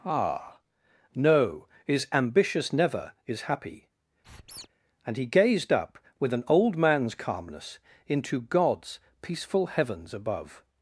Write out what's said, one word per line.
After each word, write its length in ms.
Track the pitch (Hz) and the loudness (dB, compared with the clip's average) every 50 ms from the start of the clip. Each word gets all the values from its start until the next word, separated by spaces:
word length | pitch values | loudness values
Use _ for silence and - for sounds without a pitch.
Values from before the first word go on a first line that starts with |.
| - | -4
"Ah, 580 | 185 160 135 101 82 67 - - - - _ _ _ _ _ _ _ _ _ _ _ _ | -2 -2 0 0 -2 -2 -6 -8 -14 -20 _ _ _ _ _ _ _ _ _ _ _ _
no! 540 | 131 139 156 156 147 123 95 78 76 - _ _ - _ | 2 4 6 6 6 4 2 -2 -10 -16 _ _ -12 _
is 220 | - 143 139 - _ | -2 -2 -2 0 _
ambitious 640 | - 139 127 117 120 196 196 - - 165 - - - | 2 2 2 4 4 2 2 2 -2 -4 -4 -2 0
never 400 | 139 175 156 - 92 - - _ _ _ | 0 0 0 0 -6 -10 -12 _ _ _
is 160 | - 117 - - | -8 -8 -8 -4
happy," 440 | - 160 - - - 80 - _ _ _ _ _ _ _ _ _ - - - - - - - - _ _ _ _ _ _ _ _ | -4 -4 -4 -6 -16 -16 -16 _ _ _ _ _ _ _ _ _ -20 -20 -20 -20 -20 -18 -18 -20 _ _ _ _ _ _ _ _
and 120 | 127 113 | -8 -6
he 80 | 135 131 | -6 -6
gazed 480 | 120 - 185 202 247 233 180 - - 151 | 2 4 4 6 6 2 0 2 0 0
up 260 | 107 82 - _ - _ _ _ _ | 0 0 -4 _ -20 _ _ _ _
with 120 | 139 127 | -2 0
an 140 | 151 175 180 | 0 -2 2
old 300 | - 160 175 220 240 180 | 4 4 4 6 4 2
man's 380 | 160 165 156 151 143 127 113 - | 2 2 4 4 2 0 -2 -4
calmness 640 | - - - 98 90 87 82 78 73 - - - - _ _ - _ _ | -6 -6 -6 -6 -6 -8 -14 -16 -16 -16 -18 -18 -20 _ _ -20 _ _
into 340 | - 147 143 123 - 143 127 | -4 -4 -4 -2 -4 -6 -6
God's 600 | 117 - - 175 180 147 110 - - - - - _ _ _ _ | -4 0 0 2 2 2 0 -2 -6 -18 -20 -20 _ _ _ _
peaceful 440 | - - 170 - - - - 196 185 | -10 -10 -8 -10 -6 -2 -2 -2 -2
heavens 480 | - - - 151 120 101 82 85 85 - | 0 0 -2 -2 -2 -4 -10 -10 -14 -14
above. 500 | 101 104 113 101 82 76 71 - - _ _ _ _ | -8 -6 -6 -6 -6 -8 -12 -18 -20 _ _ _ _